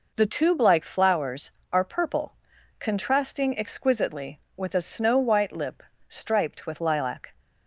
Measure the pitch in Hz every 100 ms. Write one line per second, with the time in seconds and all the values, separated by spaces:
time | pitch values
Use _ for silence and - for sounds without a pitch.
0 | _ - 214 - 330 320 220 165 - -
1 | 190 175 135 127 - _ _ 185 190 -
2 | 339 143 - _ _ _ _ _ - 202
3 | - 269 277 - 269 247 214 - 262 247
4 | 190 147 139 151 _ - 185 185 175 -
5 | 220 254 247 208 208 165 139 - - _
6 | - - - 220 156 - - 156 165 151
7 | 127 131 - _ _ _